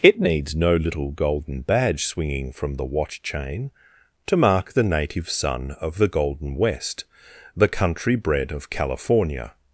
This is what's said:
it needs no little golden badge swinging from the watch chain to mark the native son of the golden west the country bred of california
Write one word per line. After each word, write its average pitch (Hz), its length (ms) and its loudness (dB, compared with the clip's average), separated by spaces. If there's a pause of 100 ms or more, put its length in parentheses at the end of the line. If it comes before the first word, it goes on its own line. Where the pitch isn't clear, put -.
it 220 180 8
needs 76 360 0
no 85 200 4
little 80 360 -2
golden 73 500 -2
badge 104 440 0
swinging 69 460 -4
from 71 240 -6
the 65 100 -4
watch 71 360 -4
chain 76 480 -8 (560)
to - 100 2
mark 101 380 4
the - 100 4
native 82 460 0
son 67 500 -4
of 80 200 -6
the 104 80 6
golden 71 480 -2
west - 500 -2 (480)
the 101 140 4
country 98 480 0
bred 71 340 0
of 73 200 -8
california 71 840 0 (220)